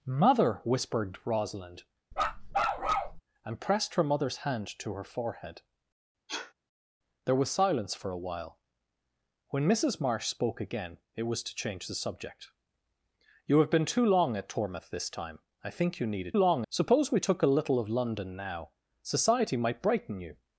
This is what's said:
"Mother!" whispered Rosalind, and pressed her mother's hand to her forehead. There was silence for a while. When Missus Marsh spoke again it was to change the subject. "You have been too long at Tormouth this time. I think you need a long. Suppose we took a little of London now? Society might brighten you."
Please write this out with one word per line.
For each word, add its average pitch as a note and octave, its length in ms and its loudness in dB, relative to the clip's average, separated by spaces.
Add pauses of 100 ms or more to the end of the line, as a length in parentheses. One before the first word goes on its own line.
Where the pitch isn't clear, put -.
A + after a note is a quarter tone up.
"Mother!" C#3+ 600 4
whispered A2+ 600 0
Rosalind, G2+ 580 -4 (1600)
and A2 140 -6
pressed - 360 -2
her F3 80 4
mother's C#3+ 420 0
hand A2+ 240 -2 (100)
to G#2+ 140 -6
her F#2+ 100 -8
forehead. - 580 -8 (1600)
There C3 120 4
was C3 140 2
silence D#3+ 440 2
for - 160 -6
a F2+ 80 -4
while. E2+ 420 -8 (880)
When C#3 180 0
Missus A3 320 2
Marsh B2 280 -2
spoke - 340 -2
again G2 380 -6 (180)
it A2+ 60 -4
was A#2 200 -2
to - 140 -10
change G2 320 -6
the G2+ 60 -8
subject. - 580 -8 (920)
"You C#3+ 140 6
have D3 100 4
been D#3+ 160 4
too B3 180 2
long F3 320 4
at G2 140 -6
Tormouth F#2 400 -4
this - 180 -6
time. E2 300 -8 (260)
I G#2 60 -6
think F3 300 -2
you B2 60 0
need G2+ 200 -2
a F2 80 -6
long. F3+ 380 4
Suppose C4 400 4
we A#3 100 2
took - 220 2
a C#3 140 6
little C#3+ 220 2
of G#2+ 80 -2
London G#2+ 480 -2
now? F#2 360 -8 (320)
Society A3+ 540 0
might A#2+ 260 0
brighten F#3 380 -2
you." E2 160 -10 (220)